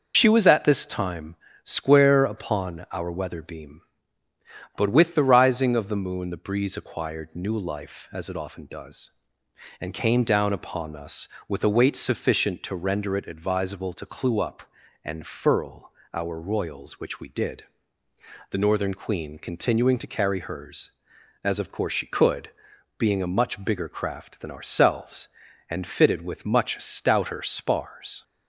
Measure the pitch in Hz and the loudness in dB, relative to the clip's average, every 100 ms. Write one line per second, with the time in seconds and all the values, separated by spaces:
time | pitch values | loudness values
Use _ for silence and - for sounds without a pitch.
0 | _ - 220 226 185 151 - 139 - - | _ 4 6 8 8 6 4 2 0 -2
1 | 95 87 78 - _ _ - - - 143 | -2 -4 -10 -16 _ _ -6 -4 6 8
2 | 139 139 131 104 - 104 92 82 - 92 | 8 6 2 -2 -2 -2 -2 -8 -8 -6
3 | 87 87 92 87 78 82 73 73 _ _ | -4 -4 -4 -6 -10 -12 -12 -18 _ _
4 | _ _ _ _ _ - - - 104 117 | _ _ _ _ _ -20 -18 -2 4 4
5 | 175 - 135 123 131 123 127 120 101 101 | 4 2 6 6 6 4 2 0 0 -4
6 | 92 92 90 85 - 101 98 - - - | -2 -4 -4 -6 -4 -2 -2 -4 -10 -8
7 | 80 80 80 87 95 110 87 73 73 - | -6 -8 -10 -6 -2 -2 -4 -8 -10 -18
8 | - 98 90 87 76 - 71 76 69 71 | -10 -8 -6 -6 -8 -12 -14 -14 -10 -10
9 | - _ _ _ _ _ - - 92 - | -10 _ _ _ _ _ -20 -10 -10 -2
10 | 113 120 117 104 104 98 - 90 78 76 | 2 2 4 4 2 0 -4 -6 -6 -10
11 | 73 - - - - 98 107 107 131 - | -8 -8 -8 -16 -6 0 2 4 4 2
12 | - 120 - 113 104 87 - 92 92 101 | -2 0 2 2 0 -4 -8 -4 -2 0
13 | 101 98 95 80 90 92 95 92 92 87 | 0 -2 -4 -8 -2 0 -2 -4 -6 -6
14 | - - 127 110 78 - - _ - _ | -12 -4 0 0 -2 -6 -20 _ -20 _
15 | - 80 80 - 151 110 71 71 - _ | -10 -8 -10 -2 2 2 -2 -12 -20 _
16 | _ 82 85 82 85 107 85 71 69 - | _ -6 -4 -6 -4 -2 -4 -6 -10 -8
17 | 80 - 69 - 98 65 - _ _ _ | -10 -10 -8 -4 -4 -6 -18 _ _ _
18 | _ _ - - - 98 104 104 98 95 | _ _ -20 -20 -8 0 2 2 0 -4
19 | - 92 76 78 - 85 - 113 123 127 | -4 -4 -4 -8 -8 -4 0 2 2 0
20 | - - 98 95 - 76 73 - - _ | -2 -2 0 0 -6 -10 -10 -12 -12 _
21 | _ _ _ _ 101 98 98 - 87 - | _ _ _ _ -2 -2 -4 -4 -4 -4
22 | - - 127 71 - _ - - _ _ | -4 2 2 2 -10 _ -20 -20 _ _
23 | 110 98 90 98 123 - 98 95 82 - | 0 2 0 0 0 -2 -4 -2 -4 -6
24 | 82 71 - - 78 69 - - 127 71 | -6 -8 -16 -14 -12 -10 -6 4 4 4
25 | - - - _ - _ _ 90 90 - | -10 -12 -12 _ -20 _ _ -6 -6 4
26 | 151 87 85 82 104 120 - - - - | 4 4 -4 -8 0 0 0 -6 -4 -2
27 | - 107 90 76 - - - 95 - - | 0 0 0 -6 -6 -4 -2 -2 -4 -16
28 | - - _ _ | -12 -14 _ _